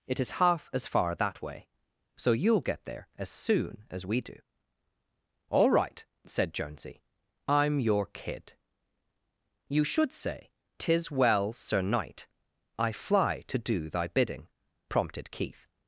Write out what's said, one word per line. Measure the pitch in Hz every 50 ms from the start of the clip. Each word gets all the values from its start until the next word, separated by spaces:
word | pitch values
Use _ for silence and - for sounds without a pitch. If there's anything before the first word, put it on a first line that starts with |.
| _
It | - 123 -
is | 127 -
half | - - 180 180 175 165 - - -
as | 131 -
far | - - 117 90 85 87
that | - 107 101 - -
way, | - 76 71 - - _ _ _ _ _ _ _ _ _ _
so | - - 127
you'll | 117 117 160 220 233 180
get | - - 80 - _
there | - 58 - - _ _
as | - 98 -
soon | - - - - 220 160 95 71 - - - _
as | - 92 90
we | 90 110 123
do." | - - - - _ _ _ _ _ _ _ _ _ _ _ _ _ _ _ _ _ _ _ _ _ _
"All | - 127 202 269
right," | 247 143 90 - - - - _ _ _ _
said | - - - 98 85 -
Jonesy. | - 80 76 76 71 - 67 - - _ _ _ _ _ _ _ _ _
"I'm | - 147 147 147 147 151 143
your | 120 110 104 104 101
kid." | - _ - - - 67 58 _ - - _ _ _ _ _ _ _ _ _ _ _ _ _ _ _ _ _ _ _ _ _ _
"You | _ 139 151 151
should | - - 311 311 277 -
say, | - - 95 71 - - _ _ _ _ _ _ _
''Tis | - - 165 170 170 -
well, | 147 131 127 117 110 101 98 107 117
Sir | - - - 110 98
Knight, | 92 95 117 113 82 62 - - - _ _ _ _ _ _ _ _ _ _
I | - 117 113
fly | 107 - - - 196 196 160 104 80 69 -
to | - -
do | 123 - - 113 87 78 78
thy | - 87 85
bidding,'" | 87 _ - 123 - 73 65 78 _ _ _ _ _ _ _ _ _
prompted | - - 95 80 - 80 71 -
Keith. | - - 98 - - - _ _ _ _ _